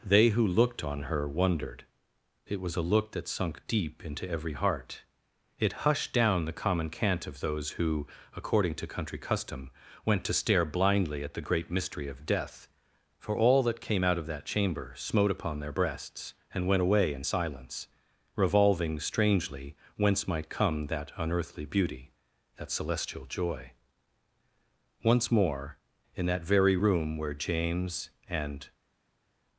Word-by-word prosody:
They 105 +3 +8
who 115 +1 +3
looked 120 +5 +3
on 70 -1 -4
her 75 0 -2
wondered; 85 +2 -1 0.6
it 100 - -3
was 90 -2 -4
a 85 -2 -1
look 110 +3 +3
that - - -6
sunk 80 -6 -3
deep 95 -10 -2
into 75 +3 -6
every 80 -2 -3
heart; 80 -5 -2 0.6
it - - -1
hushed 150 -1 +2
down 105 -9 +3
the 80 - -4
common 85 -4 -1
cant 90 0 0
of 70 - -9
those 75 +1 -2
who, 80 -3 -1 0.3
according - - +1
to - - -6
country - - -6
custom, 65 0 -4 0.3
went - - +2
to - - 0
stare 85 - +4
blindly 90 -3 +2
at 70 - -8
the - - -6
great 85 -1 0
mystery 85 -5 -3
of 70 +1 -10
death, - - -2 0.5
for 105 - -3
all 125 +4 +7
that 120 -2 0
came 105 -5 0
out 90 -1 +4
of 85 - -4
that 75 -2 -7
chamber 100 -6 -1
smote 105 -2 +2
upon 80 -5 -3
their 75 0 -6
breasts - - -3 0.2
and 90 - -1
went 95 -1 +4
away 95 -3 +4
in 70 0 -6
silence, 70 -5 -3 0.5
revolving 95 -6 +4
strangely 80 -7 0 0.2
whence 105 -2 +2
might 80 -3 -3
come 80 -8 0
that 75 0 -4
unearthly 85 -2 -3
beauty, 75 -6 -2 0.5
that - - -10
celestial - - -3
joy. 75 -8 -4 1.3
Once 115 +1 +4
more, 75 - +1 0.3
in 90 - -2
that 90 -1 -1
very 95 0 +5
room 90 -5 +2
where 75 -1 -3
James 85 +3 -2 0.2
and 75 -2 -4
85 Hz, 155 wpm, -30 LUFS, 75-100 Hz, 1.3 s, They